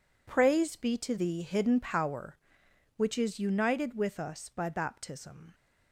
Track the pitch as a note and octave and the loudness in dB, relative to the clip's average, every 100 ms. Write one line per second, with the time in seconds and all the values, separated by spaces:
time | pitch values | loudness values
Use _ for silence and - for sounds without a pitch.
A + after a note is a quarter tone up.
0 | _ _ - - B3+ D#4 E4 - A#3 A#3+ | _ _ -2 6 6 6 0 -2 -2 -2
1 | - A3 F3+ E3+ E3 G3 G#3+ B3 - F3+ | -2 -2 0 -2 -2 0 4 2 2 0
2 | D3+ C#3 - - _ _ _ _ _ - | 0 -4 -10 -18 _ _ _ _ _ 0
3 | G#3+ A#3+ A3+ - G3+ G3 A3+ C4 C#4+ A3+ | 0 2 -2 0 0 2 2 2 -2 -2
4 | G3+ G3 D#3 D#3 - - E3+ E3+ D#3 - | -2 -2 -8 -8 -12 -6 -4 -2 -6 -6
5 | - C3+ - C3+ E3 - _ _ _ | -14 -14 -16 -18 -20 -20 _ _ _